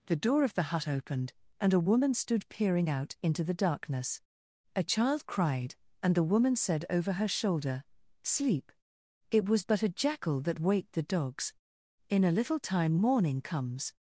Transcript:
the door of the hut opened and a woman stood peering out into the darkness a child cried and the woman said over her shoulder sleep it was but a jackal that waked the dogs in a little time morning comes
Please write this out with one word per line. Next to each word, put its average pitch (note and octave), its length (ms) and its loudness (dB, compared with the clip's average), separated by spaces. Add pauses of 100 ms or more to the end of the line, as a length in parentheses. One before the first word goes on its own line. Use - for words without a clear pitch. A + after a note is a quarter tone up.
the F3 80 0
door B3+ 280 2
of B3 120 -2
the D3+ 160 -2
hut D#3+ 160 -2
opened C3+ 460 -4 (260)
and F#3+ 140 4
a F#3 60 4
woman A#3+ 360 2
stood - 340 -2
peering F3 400 0
out C#3 320 -4
into E3 220 0
the F3 100 -2
darkness D3 680 -2 (540)
a F#3 80 0
child B3+ 440 0
cried C3 480 -2 (260)
and F3+ 140 2
the E3 140 2
woman A#3+ 260 4
said D#3+ 340 -2
over F3 240 0
her G3+ 140 0
shoulder D3 580 -2 (380)
sleep A#3+ 480 -2 (580)
it G#3 180 2
was G#3+ 160 2
but G#3+ 200 0
a G#3+ 60 0
jackal F3 520 -2
that D#3 180 -2
waked F#3+ 340 0
the D#3 100 -2
dogs C#3+ 500 -4 (560)
in G3 140 4
a F3+ 80 4
little A#3+ 280 0
time E3 340 0
morning F3+ 480 2
comes B2+ 520 -6 (220)